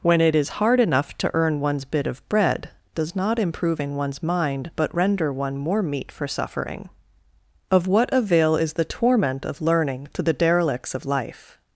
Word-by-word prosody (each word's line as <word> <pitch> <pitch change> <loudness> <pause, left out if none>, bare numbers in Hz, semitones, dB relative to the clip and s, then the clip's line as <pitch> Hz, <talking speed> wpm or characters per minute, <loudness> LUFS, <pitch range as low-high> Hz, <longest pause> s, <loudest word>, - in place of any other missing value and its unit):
When 170 0 +4
it 165 -1 +4
is 150 -2 +2
hard 235 +4 +2
enough 145 - +2
to - - 0
earn 160 -2 +1
one's 145 -1 -1
bit 145 +1 -2
of 125 - -7
bread, 210 -4 +1 0.3
does 160 +2 -3
not 205 +5 0
improving 165 -7 -1
one's 140 +2 -4
mind 160 -4 -1
but 160 +2 -1
render 180 -4 +1
one 135 0 -4
more 175 +10 -1
meet 145 -6 -4
for 145 - -6
suffering? - - -5 0.8
Of 185 -1 +4
what 220 +8 +3
avail 170 -11 +4
is 160 -1 -1
the 165 -1 +1
torment 200 - +1
of 140 - -6
learning 150 -4 0
to - - -3
the 165 - +2
derelicts 165 -7 +1
of 130 - -6
life? 135 -3 -5
160 Hz, 185 wpm, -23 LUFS, 140-180 Hz, 0.8 s, When